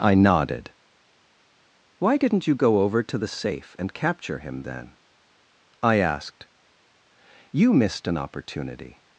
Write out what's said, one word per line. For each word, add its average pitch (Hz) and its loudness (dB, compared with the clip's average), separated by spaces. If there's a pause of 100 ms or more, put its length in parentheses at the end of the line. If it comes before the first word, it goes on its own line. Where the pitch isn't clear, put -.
I 104 6
nodded. 82 4 (1300)
"Why 226 0
didn't 226 0
you 151 2
go 113 4
over 104 0
to 120 -6
the 101 -4
safe - -8
and 92 -6
capture 156 -6
him 67 -12
then?" 64 -14 (840)
I 113 2
asked. 78 -4 (1040)
"You 220 4
missed 113 2
an 87 0
opportunity." 67 -10 (160)